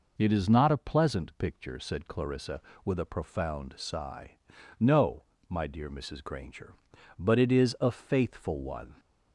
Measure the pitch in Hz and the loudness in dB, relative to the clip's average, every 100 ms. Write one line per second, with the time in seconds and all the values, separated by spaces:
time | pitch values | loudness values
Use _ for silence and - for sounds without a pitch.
0 | _ - 107 107 92 117 151 147 - 151 | _ 0 2 4 6 6 6 2 0 2
1 | 160 104 76 _ 82 - - 64 - 76 | 2 0 -6 _ -6 -6 -12 -10 -8 -8
2 | - - 73 69 - - - - - 85 | -8 -8 -6 -6 -8 -10 -12 -10 -4 -4
3 | 80 87 82 - 82 76 67 - - 82 | -4 -6 -6 -6 -4 -6 -10 -12 -8 -8
4 | 71 64 62 _ _ - - - 117 151 | -8 -12 -18 _ _ -20 -20 0 4 4
5 | 92 - _ _ _ 87 76 78 73 69 | 2 -2 _ _ _ -6 -6 -8 -10 -10
6 | - 71 - 69 67 - - - _ - | -12 -14 -12 -12 -14 -18 -20 -20 _ -20
7 | - - 92 117 127 127 127 - 127 - | -20 -4 2 4 6 6 4 2 -2 -2
8 | - 135 120 - - 73 67 62 57 - | -2 0 0 -4 -6 -6 -6 -10 -12 -20
9 | _ _ _ | _ _ _